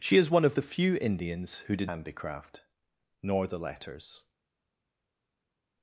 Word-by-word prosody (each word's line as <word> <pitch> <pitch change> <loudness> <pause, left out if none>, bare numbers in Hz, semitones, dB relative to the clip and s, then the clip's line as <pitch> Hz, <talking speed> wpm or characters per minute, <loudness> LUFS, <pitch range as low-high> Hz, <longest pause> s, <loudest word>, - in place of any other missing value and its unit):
She - - +7
is 175 -4 +7
one 170 -3 +7
of 145 0 +4
the 140 - +1
few 180 +5 +2
Indians 90 - 0
who 105 - 0
did 100 -2 -3
handicraft 80 -3 -9 0.6
nor 95 -1 +1
the 90 -1 -7
letters." 85 -4 -8
100 Hz, 135 wpm, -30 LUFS, 90-145 Hz, 0.6 s, She